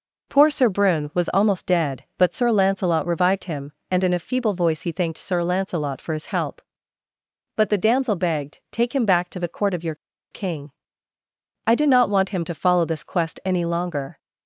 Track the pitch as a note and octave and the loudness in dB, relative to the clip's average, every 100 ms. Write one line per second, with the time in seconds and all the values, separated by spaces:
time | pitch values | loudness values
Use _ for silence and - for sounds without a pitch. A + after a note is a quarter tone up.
0 | _ _ _ C4+ D4+ - A#3+ F#3+ G3+ D#3+ | _ _ _ 2 2 4 0 2 0 0
1 | D3 F3+ E3+ F#3+ G#3+ F#3+ - F3 D3+ C3+ | -2 -2 0 0 0 0 0 0 0 -6
2 | _ - F3+ - A#3+ G#3+ F#3+ G3 F3+ D#3+ | _ 0 0 2 0 2 2 0 0 0
3 | F3 E3 F3+ G3 - D3 C#3+ _ _ F#3 | 0 0 0 0 -4 -8 -8 _ _ 0
4 | F#3 F3 - B3+ A#3 F3+ E3+ D#3+ E3+ D#3+ | 0 -2 -2 -2 -2 0 0 0 -4 -2
5 | E3+ D#3+ - F3+ F3 F#3 F#3+ E3+ D3 C3+ | -4 -4 -4 -2 0 -2 -2 -4 -4 -6
6 | - D#3 - F#3 D3 - _ _ _ _ | -6 -6 -4 -4 -4 -8 _ _ _ _
7 | _ _ _ _ _ - G#3+ G3+ G#3+ B3+ | _ _ _ _ _ -2 0 2 2 2
8 | B3+ F3+ F3 D#3 C#3+ - _ - A#3+ C#4 | 0 0 0 -2 -4 -14 _ -2 0 0
9 | G#3 F3 F3+ F3 E3+ - G3+ F3+ E3 D#3 | 2 0 0 -6 -6 -2 -2 0 -4 -6
10 | _ _ _ - F#3+ D#3 C#3 _ _ _ | _ _ _ -6 -4 -4 -8 _ _ _
11 | _ _ _ _ _ _ - A#3 D4 B3+ | _ _ _ _ _ _ 0 2 4 4
12 | G#3+ G3+ F#3+ F#3 E3 E3 F#3 F3+ D#3+ D#3 | 4 2 2 -2 -4 0 2 2 2 -2
13 | - F3+ E3 - F#3+ F#3 E3+ E3+ F3+ D3+ | -2 -2 -2 -4 -2 0 0 -2 -2 -4
14 | C#3 - _ _ | -8 -12 _ _